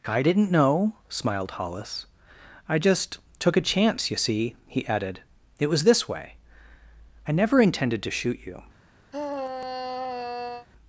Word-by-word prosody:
"I 115 +3 +1
didn't 195 +6 +4
know," 165 +6 +4
smiled 100 -6 -3
Hollis. - - -8 0.6
"I 160 - +1
just 185 +2 +2 0.2
took 175 -1 +2
a 185 - +3
chance. 215 +3 +3
You - - -5
see," 115 +1 0
he 130 - -5
added, 100 -4 -3 0.4
"it 145 - +1
was 160 -2 +3
this 235 +3 +6
way. - - -9 0.9
I - - -1
never 220 - +5
intended 135 - +2
to - - -5
shoot 120 0 -2
you. - - -14
150 Hz, 130 wpm, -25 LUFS, 115-190 Hz, 0.9 s, this